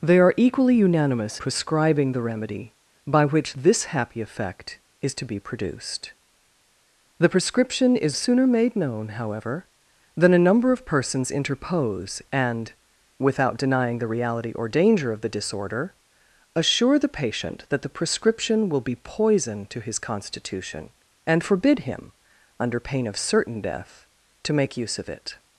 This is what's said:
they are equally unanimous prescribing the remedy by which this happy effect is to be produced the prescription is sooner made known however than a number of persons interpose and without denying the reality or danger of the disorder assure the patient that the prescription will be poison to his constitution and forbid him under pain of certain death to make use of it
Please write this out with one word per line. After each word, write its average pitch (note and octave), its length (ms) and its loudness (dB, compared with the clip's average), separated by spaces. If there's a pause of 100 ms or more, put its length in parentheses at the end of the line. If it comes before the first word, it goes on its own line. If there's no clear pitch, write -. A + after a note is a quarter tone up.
they E3+ 140 6
are F3+ 180 6
equally B3+ 420 4
unanimous D3 600 2
prescribing D3 760 0
the B2 100 -2
remedy A2 500 -8 (320)
by D3 220 4
which D3+ 260 0
this C#3 320 2
happy A#2+ 340 -4
effect - 600 -8 (240)
is C#3 100 -4
to - 120 -10
be G#2+ 140 -6
produced - 760 -10 (1040)
the E3 100 6
prescription B3 680 2
is D3+ 220 -2
sooner B3+ 340 2
made A#3 300 2
known A2 420 -4
however A2+ 480 -6 (480)
than F3+ 180 6
a F3 120 6
number A#3 260 4
of - 140 -2
persons C3 440 -2
interpose C3+ 920 -4 (100)
and A#2+ 400 -2 (480)
without C3 380 2
denying B2+ 420 0
the A#2 80 -4
reality A#2 460 -4
or A#2 160 -6
danger D#3+ 420 2
of G#2+ 80 -6
the G#2+ 160 -6
disorder G#2+ 580 -6 (600)
assure B3 420 2
the D4 120 0
patient - 580 -6
that C#3+ 140 -2
the C#3 120 -10
prescription A3 760 0
will C#3+ 120 0
be B2 140 -4
poison D#3 680 0
to - 160 -10
his A2 180 -6
constitution F#2 920 -8 (340)
and E3 180 2
forbid A#3 360 4
him - 340 -10 (480)
under A#2+ 180 -2
pain C3 260 -4
of G2+ 120 -6
certain - 420 -2
death - 480 -8 (360)
to D#3 100 -2
make C#3 240 0
use A#2 200 -6
of G2 120 -10
it - 300 -14 (180)